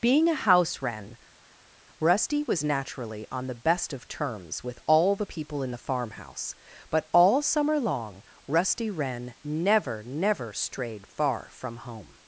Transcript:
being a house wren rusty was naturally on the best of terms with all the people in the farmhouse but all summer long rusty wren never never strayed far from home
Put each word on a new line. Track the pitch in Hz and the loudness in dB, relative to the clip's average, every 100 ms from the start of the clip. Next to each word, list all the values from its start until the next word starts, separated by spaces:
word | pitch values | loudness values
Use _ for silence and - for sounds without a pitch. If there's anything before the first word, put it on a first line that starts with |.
being | 233 285 330 | 6 6 4
a | |
house | 294 214 180 165 - | 2 6 6 4 -2
wren | 127 110 101 113 - _ _ _ _ _ _ _ | -6 -6 -10 -16 -20 _ _ _ _ _ _ _
rusty | 160 196 - 294 | 2 2 2 -2
was | 294 190 147 | 0 0 0
naturally | 139 139 - 117 107 - | -2 -4 -8 -8 -8 -8
on | 127 131 | -6 -6
the | 117 | -2
best | 160 175 - | 0 0 -2
of | 131 - | -8 -10
terms | - 143 107 85 - | -4 -4 -4 -8 -8
with | 127 120 - | -8 -6 4
all | 156 185 196 | 4 4 2
the | |
people | 202 - 147 147 | -2 -6 -6 -4
in | 131 | -4
the | 123 | -6
farmhouse | - 127 117 104 71 - - - - - - | -4 -2 -2 -8 -12 -10 -10 -12 -20 -20 -2
but | 160 - | -2 4
all | 175 180 262 | 6 6 6
summer | 294 302 294 302 | 2 0 2 2
long | 226 131 110 95 - - - | 0 -2 -4 -10 -18 -18 0
rusty | 156 190 - 226 | 0 2 -2 -4
wren | 175 135 123 123 - | -2 -4 -4 -8 -10
never | 147 151 180 214 151 110 | -4 0 4 4 2 -6
never | 110 143 196 208 117 | -6 -2 0 0 -4
strayed | - - - 120 107 98 | -6 -8 -6 -6 -6 -12
far | - 147 113 - | -2 0 0 -6
from | - 123 117 | -10 -8 -8
home | 120 113 87 - | -10 -12 -14 -20